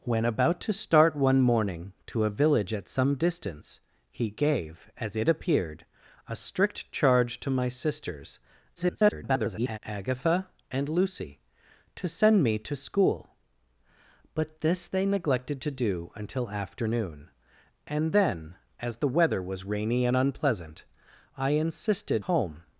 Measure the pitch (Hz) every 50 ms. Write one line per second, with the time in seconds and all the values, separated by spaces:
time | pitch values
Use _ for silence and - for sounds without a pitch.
0 | _ 123 117 113 113 120 110 110 127 147 175 - - - 202 - - _ - 151
1 | 156 165 156 147 139 131 131 135 127 123 120 113 107 101 90 82 85 95 - _
2 | _ - - 117 107 107 104 110 143 156 147 117 101 92 110 101 92 - - -
3 | 131 139 143 131 160 175 170 - - 95 78 78 - - - - _ _ _ _
4 | _ _ _ - 120 107 101 - 143 151 147 101 82 78 80 - - - _ -
5 | 117 107 - 110 113 147 165 - - 185 156 110 87 80 76 76 - _ _ _
6 | _ - - _ _ - 113 - - - - - 190 208 - - - _ - -
7 | - 135 127 123 123 120 - - - 139 131 131 127 123 123 - - 156 - -
8 | - - 80 71 76 - - - _ _ _ _ _ _ _ - 175 180 - -
9 | 214 208 - 151 - 117 131 123 110 98 98 104 120 120 110 110 - - 107 101
10 | 98 123 131 127 - 165 170 190 190 - _ _ _ _ - 135 143 143 160 175
11 | 196 185 - - 85 71 69 _ _ _ _ _ _ _ - _ _ _ _ -
12 | - 170 - - 214 220 220 202 143 113 107 107 - - 147 - - - - 202
13 | 190 151 98 78 - _ _ _ _ _ _ _ _ _ _ _ _ _ _ _
14 | _ _ _ _ _ _ _ 160 156 - - _ - 156 180 180 - - - 185
15 | 196 196 202 190 175 151 131 127 127 - 143 135 - 151 139 127 127 104 92 85
16 | 85 - - 107 107 - - 131 123 107 104 101 98 - - - 120 110 113 120
17 | 107 85 76 73 71 - _ _ _ _ _ _ _ _ _ _ _ - 151 151
18 | 156 160 151 208 196 143 95 82 78 78 87 _ _ _ _ - - 120 113 _
19 | 156 135 123 165 170 147 113 95 92 90 95 90 95 98 104 104 107 110 120 123
20 | 123 123 123 127 131 139 131 - - 143 117 90 85 80 78 - - _ _ _
21 | _ _ - - _ _ _ - 135 139 147 151 156 165 - - - - 202 -
22 | - - 123 107 98 - 180 151 104 85 76 78 - _ _